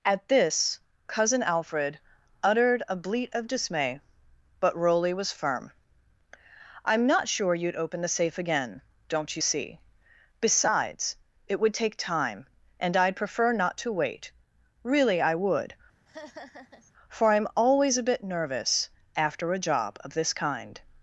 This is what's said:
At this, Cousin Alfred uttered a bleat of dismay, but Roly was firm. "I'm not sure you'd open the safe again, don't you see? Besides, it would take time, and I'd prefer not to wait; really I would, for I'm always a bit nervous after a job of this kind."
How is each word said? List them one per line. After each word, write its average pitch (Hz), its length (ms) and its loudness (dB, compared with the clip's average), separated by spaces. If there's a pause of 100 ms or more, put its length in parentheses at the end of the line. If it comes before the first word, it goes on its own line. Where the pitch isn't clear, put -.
At 202 260 0
this, 220 500 2 (260)
Cousin 226 380 2
Alfred 156 560 -2 (420)
uttered 240 480 4
a 190 60 0
bleat 202 400 -4
of 233 100 -2
dismay, 151 560 -2 (580)
but 185 160 4
Roly 170 380 2
was 190 180 -4
firm. 123 420 -4 (1080)
"I'm 226 220 2
not 294 220 4
sure 185 260 0
you'd 170 220 -2
open 165 260 -4
the 175 60 -2
safe 170 320 0
again, 151 420 -2 (280)
don't 156 260 -2
you 160 80 -2
see? - 400 -4 (580)
Besides, - 760 0 (320)
it 190 100 -2
would 214 140 2
take 220 240 -4
time, 135 500 -4 (320)
and 180 160 -2
I'd 190 220 2
prefer 233 340 0
not 196 280 0
to 240 120 -6
wait; 156 400 -4 (520)
really 240 360 2
I 160 160 2
would, 175 400 -2 (1300)
for 220 220 4
I'm 214 220 2
always 269 440 4
a 240 120 -2
bit - 140 -2
nervous 160 640 -4 (260)
after 156 380 -2
a 196 60 -2
job 131 460 -2
of 147 100 -16
this 160 180 -2
kind." 117 480 -6 (220)